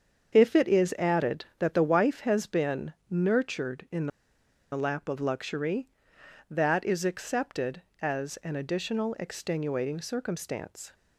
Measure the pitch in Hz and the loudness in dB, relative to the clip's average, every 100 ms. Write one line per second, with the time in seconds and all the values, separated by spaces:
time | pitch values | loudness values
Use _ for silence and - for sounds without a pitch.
0 | _ _ _ 220 233 320 - 190 180 - | _ _ _ 6 8 6 6 4 4 0
1 | 175 170 135 156 - _ 165 - 156 165 | 2 2 2 -2 -10 _ 0 2 4 4
2 | 240 - 247 208 - 175 143 135 151 - | 4 0 0 0 0 -2 0 -2 -6 -14
3 | _ 175 180 233 254 - 131 127 - 170 | _ 0 2 2 0 -6 -6 -8 -8 -6
4 | 147 _ _ _ _ _ _ 139 143 143 | -6 _ _ _ _ _ _ -4 -2 -4
5 | - 139 139 131 - 151 147 214 254 _ | -6 -2 -2 -2 -6 -4 -2 -2 -6 _
6 | _ _ - - _ 160 151 175 - 180 | _ _ -20 -20 _ 0 2 2 0 0
7 | 180 180 - 240 262 - 127 175 _ _ | -2 -4 -4 -4 -2 -4 -4 -6 _ _
8 | 156 135 143 - 170 143 139 180 - 220 | -2 -2 -6 -8 -6 -6 -4 -4 -2 -2
9 | 220 - 175 - - 160 151 131 131 156 | -2 -4 -10 -8 -4 -2 0 -2 -2 -4
10 | - 247 254 170 - 123 - - - _ | -6 -6 -4 -6 -4 -8 -8 -14 -18 _
11 | _ | _